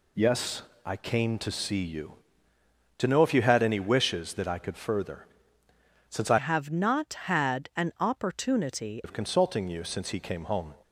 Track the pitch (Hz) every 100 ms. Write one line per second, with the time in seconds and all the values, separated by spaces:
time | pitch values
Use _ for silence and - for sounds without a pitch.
0 | _ - 110 120 - - - _ - 98
1 | - 120 113 113 - - - 101 87 78
2 | 73 - _ _ _ _ _ _ _ -
3 | 127 139 160 135 117 120 113 107 95 127
4 | - 90 82 - 90 87 - 90 - 104
5 | 87 71 - _ _ _ _ _ _ _
6 | _ - 113 113 135 160 143 170 202 277
7 | - - - 170 139 131 - - 170 -
8 | 196 254 196 - - 262 143 - 110 110
9 | - - 101 180 185 113 92 85 82 -
10 | 92 98 - 90 80 101 80 73 _